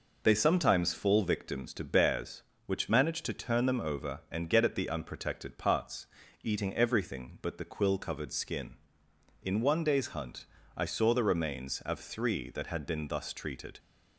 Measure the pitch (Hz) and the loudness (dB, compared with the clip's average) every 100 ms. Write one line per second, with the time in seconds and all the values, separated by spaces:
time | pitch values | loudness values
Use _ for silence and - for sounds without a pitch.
0 | _ _ 110 104 151 180 131 90 87 - | _ _ 4 6 4 4 6 4 4 0
1 | 98 107 87 85 - 69 64 - 76 92 | 4 4 4 0 0 -8 -6 -8 2 4
2 | 80 64 62 - _ _ - 95 - 117 | 4 2 -6 -14 _ _ -6 -4 2 2
3 | 151 160 - - - 117 127 127 80 71 | 2 -2 -6 -6 -2 0 2 0 -2 -2
4 | 71 71 _ 85 82 110 113 - 87 80 | -4 -6 _ -6 4 4 4 0 -2 -2
5 | 78 - - - 69 - 101 78 - - | -4 -6 -6 -6 -10 -2 0 0 -2 -14
6 | - - - _ 113 104 98 - 120 117 | -14 -20 -20 _ -4 0 0 2 2 2
7 | 87 65 64 87 87 - 85 - 98 98 | 0 -10 -10 -6 -6 -6 -10 0 2 2
8 | - 73 76 - - 80 58 - _ _ | -2 -4 -4 -6 -4 -6 -6 -14 _ _
9 | _ _ _ _ 95 101 123 160 156 143 | _ _ _ _ -2 0 2 2 2 0
10 | 127 - 65 - - - - - 87 - | 0 -8 -8 -12 -18 -20 -14 -6 -4 2
11 | 110 120 104 85 80 65 67 - - - | 2 4 2 2 0 -4 -6 -8 -4 -6
12 | - - 120 85 62 - 73 82 73 78 | -6 -4 -2 -2 -4 -6 -4 -4 -2 -4
13 | 76 76 - - 78 65 57 - _ _ | -2 -4 -4 -6 -6 -6 -10 -14 _ _
14 | _ | _